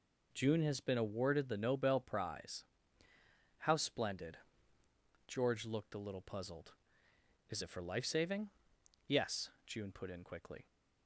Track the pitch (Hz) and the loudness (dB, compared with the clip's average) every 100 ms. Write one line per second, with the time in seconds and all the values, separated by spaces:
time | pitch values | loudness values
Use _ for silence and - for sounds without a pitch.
0 | _ _ _ - 131 165 156 135 - 123 | _ _ _ 2 4 6 4 0 0 2
1 | 110 107 131 143 131 104 113 139 135 135 | 2 2 2 2 0 0 0 2 4 2
2 | - 104 87 76 - - - _ _ _ | 2 -2 -2 -4 -10 -12 -14 _ _ _
3 | - - - _ _ _ - 156 - - | -20 -20 -20 _ _ _ 2 2 2 0
4 | 110 95 82 - - _ _ _ _ _ | 0 0 -8 -12 -20 _ _ _ _ _
5 | _ _ - 135 123 113 110 110 - 104 | _ _ -8 2 2 2 0 -4 -4 -6
6 | 101 95 - 101 92 82 - - _ _ | -6 -6 -6 -6 -4 -8 -14 -20 _ _
7 | _ _ _ _ _ - 87 92 87 104 | _ _ _ _ _ -8 -6 -6 -2 -2
8 | - 160 170 196 208 _ _ _ - _ | 2 0 0 -2 -4 _ _ _ -20 _
9 | - 139 104 - - - - 113 98 - | 2 2 2 -4 -6 -12 -10 -6 -6 -6
10 | 95 90 90 85 - - - _ _ _ | -8 -8 -10 -10 -10 -14 -14 _ _ _